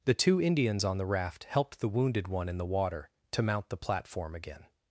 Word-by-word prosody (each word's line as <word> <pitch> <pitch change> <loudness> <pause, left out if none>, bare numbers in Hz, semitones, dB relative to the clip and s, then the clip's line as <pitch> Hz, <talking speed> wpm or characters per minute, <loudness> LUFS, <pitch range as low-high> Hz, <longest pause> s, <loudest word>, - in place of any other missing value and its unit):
The 130 - +6
two 185 -1 +6
Indians 130 -12 +3
on 95 -1 0
the 95 - -2
raft 90 -4 -2
helped 140 0 -1
the 115 - 0
wounded 120 -3 +1
one 90 -2 -3
in 90 - -5
the 90 - -3
water 95 -5 -2 0.2
to 120 - +1
mount 105 -2 -1
the - - -6
platform 80 -3 -4
again. 85 -1 -12
100 Hz, 220 wpm, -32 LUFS, 90-125 Hz, 0.2 s, The